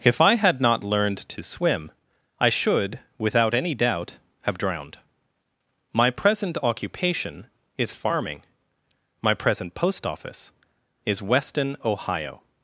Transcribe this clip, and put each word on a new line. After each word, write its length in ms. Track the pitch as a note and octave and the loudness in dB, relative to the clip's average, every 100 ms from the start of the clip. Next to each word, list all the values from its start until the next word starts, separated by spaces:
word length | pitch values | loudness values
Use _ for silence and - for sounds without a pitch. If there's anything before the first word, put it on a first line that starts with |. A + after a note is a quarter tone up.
If 160 | B2 - | 4 6
I 140 | E3+ | 4
had 260 | A3+ G3+ C3 | 4 2 2
not 240 | B2+ A2+ | 2 2
learned 460 | G2+ G#2 G#2 G2 - | 0 0 2 -2 -8
to 140 | - | -12
swim 480 | - - F3 G2 D2+ _ _ _ _ _ | -12 -2 0 0 -6 _ _ _ _ _
I 100 | B2 | 2
should, 480 | - G#3+ D3+ G2 B2+ _ _ | 2 2 2 0 -6 _ _
without 340 | A2 A#2 A2+ | 2 4 4
any 220 | A#2 E3+ | 0 -2
doubt, 420 | A#2 A#2+ F2 F2 - _ _ | -2 0 0 -6 -12 _ _
have 160 | - F#2+ | -6 -2
drowned. 400 | G2 E2 C#2+ - _ _ _ _ _ _ _ _ _ | -4 -4 -10 -18 _ _ _ _ _ _ _ _ _
My 180 | A#2 B2 | 2 2
present 480 | - G3+ G#3+ F#3 D#3 | 4 2 2 -4 0
occupation 840 | B2 A2 G2+ - F3+ F3 - E2+ A2+ _ _ - | 0 0 -6 -2 -2 -2 -6 -10 -18 _ _ -6
is 160 | B2 | -6
farming. 500 | - A2 E3 G#2 C#2+ _ _ _ _ _ _ _ _ | -2 -2 0 -4 -8 _ _ _ _ _ _ _ _
My 120 | A2+ | 0
present 400 | G#2+ B2 G#2 F2+ | 2 2 0 -4
post 320 | - F3+ F#3+ F2+ | -2 -2 0 -6
office 460 | D#2 - - - _ _ _ _ _ - | -6 -10 -12 -16 _ _ _ _ _ -4
is 160 | G2+ | -2
Weston, 540 | G2+ B2+ - - C#3 C#3 | 2 0 0 -4 -4 -2
Ohio. 580 | A#2 G2+ - F2 D2 C2+ _ _ | -2 -2 -2 -4 -4 -12 _ _